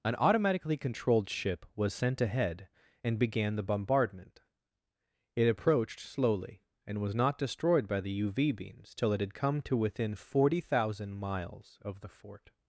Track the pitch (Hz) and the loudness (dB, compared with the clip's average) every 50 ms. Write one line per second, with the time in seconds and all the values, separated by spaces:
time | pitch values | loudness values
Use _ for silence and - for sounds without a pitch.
0 | - 113 120 - 120 170 214 226 202 196 185 180 - 151 156 143 - 131 113 - | 0 -2 0 2 4 4 4 4 2 0 0 -2 -2 -4 -4 -2 -2 -6 -6 -2
1 | - 127 117 113 101 - - - - 98 90 - - - _ - 104 101 - - | 2 4 4 4 4 0 -8 -4 -2 -2 -2 -4 -8 -16 _ -2 0 0 0 0
2 | 123 127 127 - 127 104 104 131 117 87 85 92 95 - _ _ _ _ _ _ | -2 -2 0 0 0 0 0 0 0 -2 -2 -6 -14 -20 _ _ _ _ _ _
3 | - 117 117 107 123 113 - 113 107 104 107 104 98 98 104 104 101 101 135 139 | -2 -2 2 2 2 2 2 0 0 0 0 -2 0 0 -2 -2 0 2 2 2
4 | 127 101 95 90 90 - _ - _ _ _ _ _ _ _ _ _ _ _ _ | 2 0 -2 -14 -18 -18 _ -20 _ _ _ _ _ _ _ _ _ _ _ _
5 | _ _ _ _ _ _ _ 117 117 117 110 - - 165 156 127 110 - - - | _ _ _ _ _ _ _ 2 4 4 2 2 2 4 4 4 2 0 -6 -16
6 | - - - - 131 117 107 95 90 92 98 - _ _ _ _ _ - 104 104 | -16 -10 -2 0 2 2 2 0 -2 -10 -14 -20 _ _ _ _ _ -6 -4 -2
7 | 104 101 101 113 123 139 143 - 143 123 - - - 170 175 147 110 98 104 98 | -2 -2 0 2 2 0 2 0 -4 -4 -4 -2 2 4 4 2 2 0 -2 -2
8 | 92 98 98 101 104 101 98 131 143 151 120 98 98 98 - - - - - - | -2 -2 -2 0 -2 0 0 0 0 0 0 -2 -8 -14 -14 -18 -20 -18 -4 -2
9 | 123 107 104 98 101 98 - - - 139 143 147 - - 131 117 110 104 - - | 0 0 2 2 0 -4 -2 -2 -2 -2 -2 -2 -2 -2 0 0 0 0 -2 -2
10 | 117 107 104 - - - - 135 135 143 165 175 - - 147 123 110 110 104 101 | -4 -4 -4 -8 -12 -2 2 4 4 4 2 0 -2 0 0 0 0 0 -4 -6
11 | 104 101 98 101 98 98 98 95 87 - - - - - - _ - 104 98 98 | -8 -8 -8 -8 -6 -4 -4 -4 -4 -6 -10 -16 -20 -20 -20 _ -10 -10 -10 -10
12 | - 101 - - - 104 101 101 _ - _ _ _ | -14 -18 -18 -18 -18 -18 -18 -18 _ -20 _ _ _